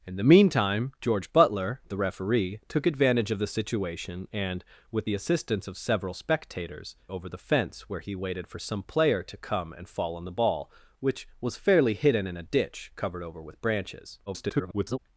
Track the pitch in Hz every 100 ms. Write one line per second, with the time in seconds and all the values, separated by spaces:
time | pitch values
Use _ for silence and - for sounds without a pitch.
0 | - 92 117 180 202 127 101 101 131 _
1 | 120 104 - 127 - 101 95 131 - 98
2 | 95 - 95 120 92 107 _ 156 170 135
3 | 135 123 104 101 104 - 104 110 92 85
4 | - 90 95 107 95 92 - - _ 113
5 | 110 98 - 170 - 104 - 90 - 107
6 | 92 - - 160 - - 85 - - -
7 | - 92 87 - - 143 90 - - 95
8 | - 95 92 90 85 - - 107 - 156
9 | 160 101 - - - 101 82 69 107 -
10 | 85 85 90 90 113 78 - - _ _
11 | 135 - - - 123 - - 185 127 104
12 | 147 113 95 87 82 135 98 - - -
13 | 98 87 85 82 78 - 113 104 92 -
14 | - - - 95 101 107 92 101 98 -
15 | _